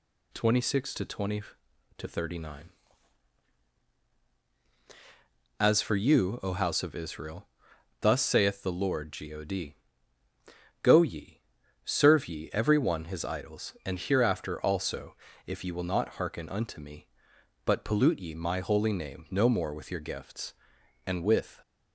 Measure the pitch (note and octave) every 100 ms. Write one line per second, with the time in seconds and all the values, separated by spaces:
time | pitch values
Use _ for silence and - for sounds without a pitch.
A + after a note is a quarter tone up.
0 | _ _ _ - A2+ B2 - C#3 - -
1 | - - G2+ G#2 - _ _ _ _ -
2 | - - E2 E2+ D#2 D2+ E2 _ _ _
3 | _ _ _ _ _ _ _ _ _ _
4 | _ _ _ _ _ _ _ _ - -
5 | - - _ _ _ _ G#2 G#2+ - G2+
6 | A2+ D3 F#2 A2+ F#2+ F2+ F2+ - F2 D2+
7 | E2 - D#2 E2 - _ _ _ _ _
8 | G#2+ - - A#2 G2+ G2 F#2+ F2+ G2 D#2+
9 | D#2 - D2+ D2+ D#2 F#2+ D2+ _ _ _
10 | _ _ _ _ - - - _ B2 D#3
11 | D#3 E2 - _ _ _ _ _ - -
12 | C#3+ D#3 - D#2 D#2 G#2 B2+ D3+ A2 E2
13 | D#2+ F2+ B1+ D#2 D#2 D#2 - - - F2+
14 | - C3+ A2+ F#2 - F2 - G2 - C#2
15 | D#2+ - - - - F#2+ F2+ E2+ F2 G2
16 | - - F2+ - D#2+ G2 A#2+ - D2 D2
17 | _ _ _ _ _ _ - G2+ - G#2+
18 | C#3 D#3+ F2 D#2+ E2+ F#2 F#2 G#2 A2 G2
19 | D2+ C2+ D2+ F#2 A#2 G#2 D#2 D2+ - F2
20 | D2+ C#2 - - - _ _ _ _ _
21 | - F2+ F2+ G#2+ - - _ _ _